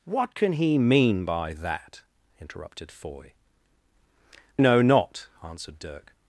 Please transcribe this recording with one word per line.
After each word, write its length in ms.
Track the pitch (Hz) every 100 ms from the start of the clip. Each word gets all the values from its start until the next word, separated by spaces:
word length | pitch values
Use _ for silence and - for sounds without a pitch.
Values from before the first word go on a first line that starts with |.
"What 280 | - 247 247
can 200 | - 202
he 260 | 156 165 147
mean 460 | 120 139 123 95
by 280 | 85 85 80
that?" 480 | 78 82 80 - - _ _ _ _
interrupted 520 | 78 - 80 - 80
Foy. 420 | - 82 69 69 _ _ _ _ _ _ _ _ _ _ - _ -
"know 200 | 131 120
not," 460 | 123 135 92 - - _
answered 360 | 82 82 - 78
Dirk. 360 | 80 71 _ _